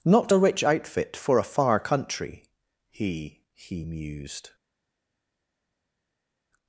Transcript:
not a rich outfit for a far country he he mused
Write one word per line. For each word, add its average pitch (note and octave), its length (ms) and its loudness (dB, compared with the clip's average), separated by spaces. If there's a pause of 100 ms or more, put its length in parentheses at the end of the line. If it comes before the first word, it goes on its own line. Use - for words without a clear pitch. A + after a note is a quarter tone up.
not G3+ 300 4
a G3 80 6
rich F#3+ 240 2
outfit - 540 -2
for B2+ 220 2
a G2 100 0
far A#2+ 320 2
country - 640 -6 (420)
he D#2+ 680 -8
he F2 280 -12
mused D2+ 680 -12 (2250)